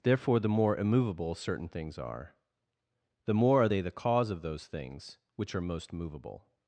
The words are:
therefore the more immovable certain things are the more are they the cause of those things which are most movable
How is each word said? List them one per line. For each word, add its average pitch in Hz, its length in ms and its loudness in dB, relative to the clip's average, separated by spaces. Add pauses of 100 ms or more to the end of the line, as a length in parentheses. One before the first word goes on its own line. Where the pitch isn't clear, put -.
therefore 123 360 4
the 107 100 2
more 107 280 4
immovable 101 580 0
certain 87 320 -6
things 80 300 -8
are 62 360 -10 (920)
the 110 80 2
more 123 300 6
are 110 60 4
they 101 140 2
the 87 100 -4
cause 120 400 0
of 85 100 -6
those 78 260 -8
things 69 520 -12 (160)
which 104 200 -6
are 92 60 -2
most 87 320 -6
movable 78 560 -12 (180)